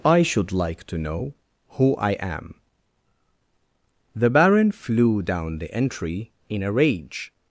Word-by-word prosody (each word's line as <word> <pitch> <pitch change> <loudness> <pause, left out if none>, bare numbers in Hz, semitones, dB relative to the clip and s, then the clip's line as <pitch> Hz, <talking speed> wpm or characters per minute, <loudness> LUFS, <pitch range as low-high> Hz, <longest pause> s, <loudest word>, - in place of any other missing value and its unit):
I 170 +3 +6
should 120 - -1
like 85 -1 -3
to 85 - -7
know 80 - -6 0.4
who 135 0 +4
I 105 0 0
am?" 90 -6 -8 1.6
The 120 +2 +3
Baron 195 - +6
flew 115 - +1
down 80 -3 -5
the 80 -1 -10
entry 110 -4 -4 0.2
in 105 -2 -4
a 100 - -2
rage. 125 - -1
105 Hz, 135 wpm, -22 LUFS, 85-135 Hz, 1.6 s, I